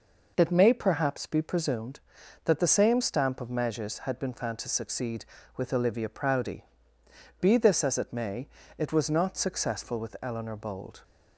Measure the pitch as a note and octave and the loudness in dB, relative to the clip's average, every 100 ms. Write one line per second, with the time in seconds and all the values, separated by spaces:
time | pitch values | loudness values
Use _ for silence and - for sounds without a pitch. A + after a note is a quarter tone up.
0 | _ _ _ - E3+ F3 G#3 B3 G3+ D#3 | _ _ _ 2 4 6 6 6 0 2
1 | D3+ - - D#3 D#3 F3 D#3 A2+ A2+ - | 0 -2 -2 -2 0 -2 0 -2 -4 -12
2 | _ - - - - D#3+ E3+ - G#3+ A#3+ | _ -20 -20 -6 0 2 2 4 4 4
3 | A#3+ D#3+ C3+ C3 A#2+ B2 A#2+ A2 G#2+ - | 0 0 0 -2 -4 -2 -2 -2 -6 -6
4 | - B2+ C3 A#2+ A#2+ A2+ A2+ - A2+ - | -6 -4 -6 -4 -6 -6 -6 -6 -6 -4
5 | A#2+ A2+ - - - - B2+ B2+ A#2+ A2+ | -4 -4 -10 -20 -14 -6 -2 0 0 -2
6 | A2 - C#3 C3 A2+ - _ _ _ _ | -6 -2 0 0 -2 -8 _ _ _ _
7 | _ - - _ F3+ A#3 A3 F3 C#3 C3 | _ -20 -20 _ 4 6 4 4 -2 -2
8 | - A#2+ A2 G#2 C#3+ - - - D#3 D#3 | -4 -4 -4 -6 -10 -16 -20 -6 0 0
9 | D3 D#3 F#3 - F#3 - C3+ G#2+ - A#2 | 2 0 0 -2 -4 -2 -4 -4 -6 -6
10 | A2 - B2+ A2+ A2+ G#2+ G#2+ F#2+ G#2 - | -6 -8 -6 -6 -6 -8 -6 -8 -10 -18
11 | _ _ _ | _ _ _